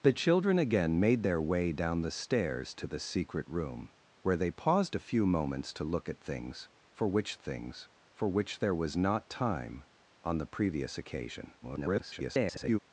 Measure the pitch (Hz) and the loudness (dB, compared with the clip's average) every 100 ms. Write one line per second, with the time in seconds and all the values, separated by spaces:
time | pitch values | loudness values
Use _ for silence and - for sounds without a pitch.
0 | 139 127 - 180 196 180 135 107 82 82 | 6 4 4 4 6 4 4 4 4 4
1 | 104 123 98 85 78 90 87 78 82 85 | 4 4 4 2 2 2 2 0 0 0
2 | 82 - - 123 82 64 - - 76 76 | -2 -4 -2 0 0 -4 -8 -10 -8 -6
3 | - 95 82 82 69 85 76 60 57 _ | -4 -4 -2 -6 -4 -4 -4 -8 -12 _
4 | _ _ 95 87 87 - 156 185 190 98 | _ _ 0 2 0 0 2 2 0 -4
5 | - 117 98 87 71 67 69 - 78 87 | -2 2 4 2 0 -4 -8 -6 -2 -2
6 | - 76 - 67 64 - - _ _ - | -4 -10 -8 -8 -8 -12 -16 _ _ -4
7 | 107 101 101 - - 64 60 - - _ | 0 0 -2 -10 -8 -8 -8 -12 -18 _
8 | _ - 107 92 101 - 107 85 80 82 | _ -4 0 0 -2 -2 0 0 0 2
9 | 95 107 - - 120 78 58 58 - _ | 2 0 -4 -4 -2 -2 -4 -12 -16 _
10 | _ _ 82 82 71 - 101 76 64 - | _ _ -2 -2 -2 0 0 0 -4 -6
11 | - 71 58 - - - 62 67 73 101 | -8 -8 -8 -10 -14 -14 -10 -4 0 -2
12 | - - 64 135 104 - - 107 _ | -2 -8 -2 0 -2 -2 0 -2 _